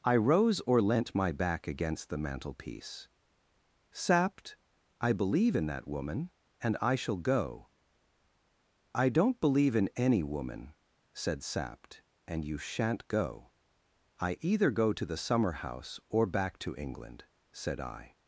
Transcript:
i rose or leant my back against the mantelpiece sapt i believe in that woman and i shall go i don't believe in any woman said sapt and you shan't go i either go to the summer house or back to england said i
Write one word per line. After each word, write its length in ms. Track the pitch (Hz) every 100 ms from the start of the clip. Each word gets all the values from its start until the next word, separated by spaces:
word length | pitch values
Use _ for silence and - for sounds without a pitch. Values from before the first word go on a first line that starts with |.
i 120 | 123
rose 460 | 123 110 175 226 190
or 200 | - 123
leant 320 | 101 117 -
my 180 | 98 92
back 360 | 73 90 82 -
against 420 | 71 82 80 -
the 80 | 76
mantelpiece 880 | 76 67 73 67 - 52 - - - _ _ _ _ _ _ _ _
sapt 680 | - - 175 185 - - - _ _ _ _
i 140 | 120
believe 440 | 101 98 147 233
in 100 | 123
that 220 | 78 69 64
woman 440 | 73 69 98 175 _ _ _
and 160 | 117 107
i 140 | 117
shall 220 | 131 - 95
go 500 | 85 131 71 57 - _ _ _ _ _ _ _ _ _ _ _ _
i 140 | 120 131
don't 320 | 123 226 247
believe 340 | 151 139 143
in 140 | 113 98 -
any 260 | 127 113
woman 500 | 73 73 64 57 64 - _ _ _
said 300 | - - 71
sapt 580 | - - 64 58 - - _ _ -
and 180 | 82
you 120 | 76 73
shan't 500 | - - 113 117 -
go 440 | 110 76 55 - _ _ _ _ _ _ _
i 180 | 90 90
either 300 | 165 208 180
go 220 | 113 110
to 120 | 104
the 120 | 80 80
summer 340 | - 117 101
house 480 | 80 65 62 - - _
or 160 | 110
back 340 | 107 98 95 -
to 160 | - 65
england 480 | 71 62 57 58 - _ _
said 280 | - - 65
i 360 | 64 57 58 _